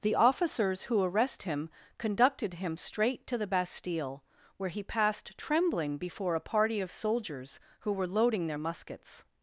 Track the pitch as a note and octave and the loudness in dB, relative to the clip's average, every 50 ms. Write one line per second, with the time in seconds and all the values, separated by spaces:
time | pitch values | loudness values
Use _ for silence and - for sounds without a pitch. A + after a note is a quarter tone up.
0 | - G#3+ D#3 A2+ G#3 B3+ C4 - - - - - G#3 F#3+ F#3 F#3 - - A#3+ G#3 | 2 2 4 6 6 6 6 4 0 0 2 2 2 2 0 -2 -2 0 2 2
1 | F#3+ F3+ F3+ G#3 B3 C#4 - - - F#3+ D3+ C#3+ D#3 E3 - - - - _ - | 2 2 2 2 2 2 -2 -6 -4 -2 0 -2 -2 -4 -8 -20 -20 -20 _ -4
2 | - G#3+ G3+ F#3+ A#3+ C#4 - - A#3+ F#3 F3 E3 F#3+ E3 D#3+ E3 - - - - | -2 -2 4 6 4 4 4 0 -4 -4 -4 -4 -4 -4 -2 -4 -6 -8 0 2
3 | G#3+ B3 C4+ - _ - B3+ A3+ G#3+ F3+ F#3+ F3+ F3+ - - - - F3+ E3+ D#3+ | 2 2 2 -2 _ -4 -4 -2 -2 0 0 0 0 0 -6 -8 -4 -2 -2 -2
4 | D3 C3 C3+ C#3 _ _ _ _ - - _ _ G3 F3+ D#3 G#3 F#3+ - - A3+ | -2 -4 -6 -10 _ _ _ _ -20 -20 _ _ -4 -4 -4 -6 -8 -4 0 2
5 | G#3+ G#3 G#3+ - - - - - - - D4 D#4+ F4+ F4 C4 F3+ D3+ D3 D3 D3 | 2 2 0 -2 -10 -14 -12 -12 -2 0 2 2 4 2 2 2 0 0 -2 -2
6 | F3 F3 - - G3 F3+ E3 D#3+ - - - G#3+ G#3+ A3 A3+ G#3 F#3+ F3 - - | -4 -6 -6 -2 -2 0 0 0 -2 0 2 2 4 4 2 -2 -2 -4 -4 -2
7 | - G#3+ A3+ A#3+ G3+ - D3+ C3 C3 - - - - - - _ - G#3+ G3+ F#3+ | 0 0 0 0 -2 -6 -8 -8 -10 -12 -14 -16 -18 -20 -20 _ -4 -2 0 0
8 | F#3 F3 F#3 G#3+ A#3 B3 A3 F#3+ E3+ D#3+ D3+ D3+ D#3 D#3+ E3+ - - - - - | -2 0 2 2 2 4 2 0 -2 -2 -2 -2 -4 -4 -4 -6 -8 -10 -12 -12
9 | _ - - - - _ _ _ | _ -18 -18 -18 -20 _ _ _